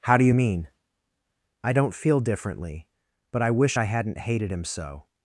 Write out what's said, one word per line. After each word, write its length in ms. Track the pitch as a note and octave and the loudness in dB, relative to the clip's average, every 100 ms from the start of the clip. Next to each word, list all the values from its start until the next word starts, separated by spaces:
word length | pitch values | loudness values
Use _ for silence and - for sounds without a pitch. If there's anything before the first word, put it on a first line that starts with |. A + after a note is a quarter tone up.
"How 160 | - B2 | 4 6
do 80 | |
you 80 | B2+ | 6
mean?" 360 | B2 A#2+ F2+ D#2+ _ _ _ _ _ _ _ _ _ | 4 2 -2 -6 _ _ _ _ _ _ _ _ _
"I 100 | A#2+ | 0
don't 220 | C3 C#3 | 0 0
feel 260 | - D#3 C#3+ | 0 2 2
differently, 680 | A#2 G2+ G#2 - E2+ D#2 - _ _ _ _ | 2 -2 -4 -8 -10 -12 -16 _ _ _ _
but 100 | A#2+ | -2
I 80 | A#2 | 0
wish 280 | A#2 C3+ B2+ | 2 2 2
I 80 | |
hadn't 340 | G#2+ A#2 G#2+ - | 0 -2 -4 -6
hated 340 | - A#2 G#2 | -4 -2 -2
him 120 | F2+ | -4
so." 420 | E2 - D2+ C#2+ _ _ | -6 -8 -10 -12 _ _